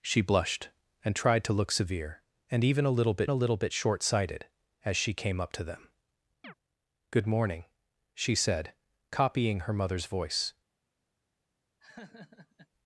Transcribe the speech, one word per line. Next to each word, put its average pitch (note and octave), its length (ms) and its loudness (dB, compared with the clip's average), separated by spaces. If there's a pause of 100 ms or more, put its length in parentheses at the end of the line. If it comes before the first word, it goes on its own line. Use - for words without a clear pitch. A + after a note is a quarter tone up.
She - 200 2
blushed F#2+ 480 0 (360)
and G#2 100 0
tried A#2 280 4
to A2 100 0
look G2+ 180 2
severe E2+ 500 -4 (280)
and A#2+ 140 2
even C#3 220 2
a C3 120 2
little A2+ 160 4
bit C#3 180 0
a C3+ 120 2
little A#2+ 160 2
bit - 180 -2
short - 300 0
sighted - 440 0 (380)
as G2 120 0
she - 160 0
came F#2 280 -2
up E2+ 120 -4
to F2+ 120 -6
them. E2 240 -12 (1200)
"Good G#2+ 160 2
morning," A2 380 0 (500)
she - 180 -2
said, E2+ 400 0 (380)
copying A#2 500 0
her G#2+ 120 -4
mother's F#2+ 340 -2
voice. - 480 -4 (2250)